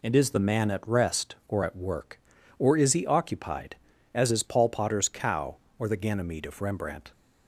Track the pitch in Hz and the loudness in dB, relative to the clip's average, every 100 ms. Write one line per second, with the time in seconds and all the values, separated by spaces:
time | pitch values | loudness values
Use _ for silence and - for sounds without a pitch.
0 | 113 135 135 107 98 110 107 95 - 120 | 4 4 4 2 2 2 2 -2 0 2
1 | 101 - - - - 104 90 90 92 85 | 2 0 -6 -14 -4 -2 -2 -4 -6 -6
2 | - - _ _ _ _ 127 156 139 170 | -8 -20 _ _ _ _ 2 4 4 2
3 | - 151 - 92 - 71 65 - _ _ | 2 0 0 -8 -6 -8 -8 -18 _ _
4 | _ 117 127 113 - 123 117 - 104 104 | _ 0 2 0 0 2 2 0 -2 0
5 | 95 - 123 82 69 - _ _ 110 104 | -2 -2 -2 -2 -4 -10 _ _ -4 -2
6 | 107 101 85 80 73 - 101 95 80 69 | 0 -2 -2 -6 -10 -6 -4 -4 -6 -8
7 | - _ _ _ | -16 _ _ _